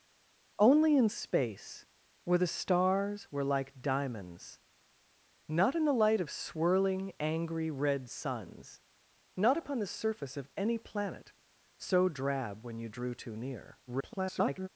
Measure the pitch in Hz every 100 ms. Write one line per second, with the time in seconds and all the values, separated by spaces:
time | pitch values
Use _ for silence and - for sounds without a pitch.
0 | _ _ _ _ _ - 214 294 311 294
1 | 220 - - 165 120 98 - - - _
2 | _ _ - 175 175 - - 180 185 190
3 | 202 208 - 143 139 139 135 131 135 135
4 | 139 113 90 85 - - _ _ _ _
5 | _ _ _ _ - 160 208 330 302 254
6 | 214 220 165 - - 160 165 190 196 190
7 | 196 - 156 160 165 165 160 139 143 139
8 | 123 - 143 120 104 - 143 - _ _
9 | _ _ _ - 214 311 302 269 196 -
10 | 220 214 135 143 131 - 208 233 - 208
11 | 202 - - _ _ _ _ _ - 185
12 | 185 139 139 135 113 101 120 113 113 113
13 | 123 120 123 110 127 117 - - - 123
14 | - - 190 - 214 143 190